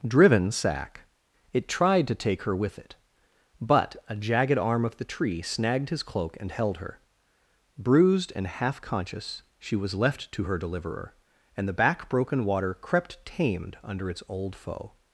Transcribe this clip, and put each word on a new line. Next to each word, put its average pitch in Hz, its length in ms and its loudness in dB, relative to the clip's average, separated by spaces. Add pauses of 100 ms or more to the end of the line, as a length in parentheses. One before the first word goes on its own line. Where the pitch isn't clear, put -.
Driven 117 460 6
sack, 71 500 -4 (520)
it - 140 0
tried 180 400 4
to 117 80 0
take 101 280 -2
her 101 120 0
with 98 240 -2
it. - 160 -20 (640)
But 113 380 2 (100)
a 107 80 -6
jagged 117 420 2
arm 117 280 2
of 113 100 -4
the - 80 -10
tree 90 380 -4
snagged 123 480 -2
his 165 140 -4
cloak 85 360 -4
and 95 120 -8
held 104 260 -2
her. - 240 -12 (760)
Bruised 175 560 4
and 95 140 -2
half 131 320 -2
conscious - 600 -6 (160)
she - 160 -6
was 98 220 -2
left 123 380 -2
to 101 100 -4
her 90 140 -2
deliverer, 85 580 -8 (400)
and 101 120 -2
the 95 60 -4
back 120 380 0
broken 127 340 0
water 95 320 0
crept - 500 -2
tamed 90 600 -4
under 95 240 -6
its 87 180 -8
old 95 260 -6
foe. - 420 -12 (180)